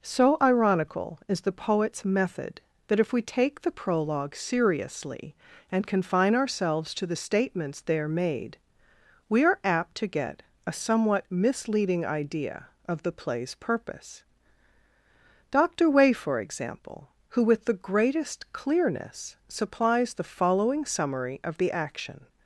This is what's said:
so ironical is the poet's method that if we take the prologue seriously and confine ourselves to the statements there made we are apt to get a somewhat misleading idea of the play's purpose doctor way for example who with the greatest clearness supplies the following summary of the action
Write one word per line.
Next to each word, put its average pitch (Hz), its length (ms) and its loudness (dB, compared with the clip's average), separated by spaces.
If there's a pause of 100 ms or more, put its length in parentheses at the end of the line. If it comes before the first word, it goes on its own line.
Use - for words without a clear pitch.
so 269 400 4
ironical 208 840 2
is 190 140 -2
the 196 100 -2
poet's 214 520 0
method 190 580 -2 (260)
that 208 120 2
if 214 140 2
we 247 80 0
take 254 400 -2
the 349 100 -2
prologue 151 640 -4
seriously 156 1000 -2 (360)
and 190 140 0
confine 190 480 2
ourselves 175 640 -2
to - 100 -6
the 170 100 -4
statements 180 640 -4
there 156 260 -2
made 156 500 -4 (720)
we 240 160 4
are 370 180 2
apt 170 320 0
to 220 120 -4
get 147 340 -4 (240)
a 165 80 -4
somewhat 220 560 0
misleading 190 760 0
idea 147 640 -6 (200)
of 165 160 -4
the 175 80 -2
play's 123 440 -6
purpose - 680 -6 (1300)
doctor 330 380 4
way 277 240 8
for 135 260 -2
example - 680 -10 (200)
who 240 140 2
with 220 220 4
the 233 80 2
greatest 220 800 -2
clearness - 840 -2 (100)
supplies 233 680 0
the - 80 -6
following 208 600 0
summary 135 600 -4
of 160 140 -8
the 180 140 0
action 139 540 -8 (200)